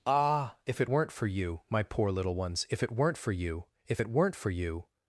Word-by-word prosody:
"Ah! 145 -1 +3
if 130 -2 -1
it 125 -1 +2
weren't 150 +5 +3
for 115 - -3
you! 90 -4 -3
My 110 -1 +2
poor 105 0 0
little 95 -1 -1
ones! 90 -2 -1
If - - -1
it 120 - 0
weren't 145 +6 +2
for 115 - -2
you! 85 -2 -4 0.2
If 115 +1 0
it 115 -1 0
weren't 165 +10 +4
for 105 - -2
you!" 85 -2 -4
110 Hz, 235 wpm, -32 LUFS, 90-130 Hz, 0.2 s, weren't